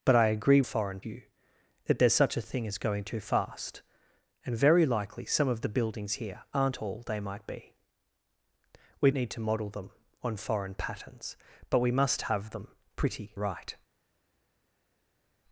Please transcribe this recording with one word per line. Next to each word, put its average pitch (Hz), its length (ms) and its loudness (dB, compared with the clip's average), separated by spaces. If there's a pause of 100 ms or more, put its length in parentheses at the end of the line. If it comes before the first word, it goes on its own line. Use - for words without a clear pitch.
But 127 120 6
I 117 120 8
agree 110 340 6
foreign 98 420 -2
you 113 180 -10 (640)
that 131 140 2
there's 120 160 6
such 139 220 2
a 123 40 -2
thing 117 260 -6
as 104 100 -6
going 104 260 -2
too 110 160 -6
fast, - 640 -4 (640)
and 120 120 -2
very 156 280 6
likely 107 400 -2
some 139 240 0
of 117 140 -2
the 123 60 -2
buildings 107 460 -2
here 98 280 -8 (100)
aren't 135 280 0
all 104 240 -6
they 107 140 -4
might 101 260 -8
be. - 300 -12 (1300)
We 139 140 6
need 127 160 -2
to - 100 -8
model 110 300 -2
them 95 220 -10 (300)
on 113 140 -2
foreign 98 380 -4
patterns, - 640 -10 (340)
but 127 80 4
we 123 120 2
must 131 320 2
have 104 280 -2
them 104 180 -10 (280)
pretty - 420 -2
right." 101 380 -6 (1700)